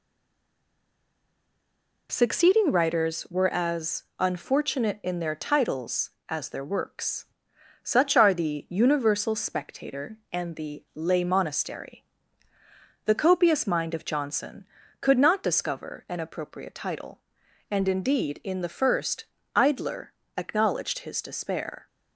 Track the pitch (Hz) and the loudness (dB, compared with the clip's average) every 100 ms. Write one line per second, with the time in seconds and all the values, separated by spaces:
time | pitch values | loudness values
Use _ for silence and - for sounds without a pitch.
0 | _ _ _ _ _ _ _ _ _ _ | _ _ _ _ _ _ _ _ _ _
1 | _ _ _ _ _ _ _ _ _ _ | _ _ _ _ _ _ _ _ _ _
2 | _ - 240 - 349 440 392 185 165 165 | _ 0 0 4 6 6 4 2 2 2
3 | 160 160 - 180 185 180 170 170 160 - | 0 -4 -6 0 0 0 -2 -2 -4 -8
4 | _ - 185 180 - 277 285 269 220 208 | _ -2 -2 -2 0 0 0 -2 -2 -2
5 | 185 175 160 156 - 294 226 135 117 - | -6 -4 -4 -6 0 0 2 -2 -4 -6
6 | - _ - 160 - 135 143 190 - - | -8 _ -8 -8 -6 -8 -4 -4 -4 -8
7 | - - - _ _ _ - _ - 240 | -8 -8 -14 _ _ _ -20 _ 0 2
8 | 294 240 208 175 160 147 - 175 247 285 | 4 6 6 6 -2 -2 -4 2 4 4
9 | 226 202 - 220 - 156 - - 151 139 | 2 2 -2 -4 -4 -6 -8 -12 -10 -8
10 | 143 220 _ 180 175 160 151 147 _ 151 | -10 -12 _ -6 -4 -6 -8 -8 _ -6
11 | 165 180 180 185 165 - - 107 - - | 2 2 4 2 2 -2 -6 -8 -12 -18
12 | _ _ _ _ _ _ _ - - _ | _ _ _ _ _ _ _ -20 -20 _
13 | - 214 330 359 339 311 - 170 165 165 | 0 4 4 6 4 4 0 0 0 -4
14 | - 151 143 - - - - - - _ | -4 -4 -4 -6 -8 -14 -20 -20 -20 _
15 | - 247 285 381 - - - 139 - - | 2 6 6 4 0 -2 -2 -6 -8 -12
16 | - 175 165 - 151 - - - 196 165 | -8 -6 -6 -8 -8 -10 -12 -8 -6 -6
17 | - - _ _ _ _ _ 196 190 190 | -8 -14 _ _ _ _ _ 0 2 2
18 | 196 285 156 147 196 185 175 - 269 170 | 2 0 0 -4 -6 -4 -6 0 2 2
19 | - - - _ _ - 269 247 147 110 | -2 -8 -12 _ _ 2 2 2 -4 -6
20 | - _ _ - 180 214 214 147 - - | -12 _ _ -8 -4 0 2 0 -4 -8
21 | - - - 143 - 175 - - _ _ | -6 -8 -8 -8 -4 -4 -4 -12 _ _
22 | _ | _